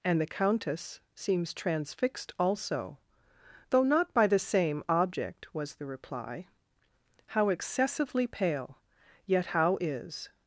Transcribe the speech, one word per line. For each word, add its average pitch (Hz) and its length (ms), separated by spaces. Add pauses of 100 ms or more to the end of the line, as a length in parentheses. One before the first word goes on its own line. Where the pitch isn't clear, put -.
"And 175 160
the 156 80
Countess 196 720 (140)
seems 175 400
transfixed - 840
also, 160 580 (720)
though 262 160
not 302 300
by 220 140
the 196 100
same 165 500
object," 165 640
was 151 200
the 143 120
reply. 131 640 (800)
"How 208 240
excessively 254 760
pale, 151 540 (460)
yet 185 220
how 170 320
is! - 500 (160)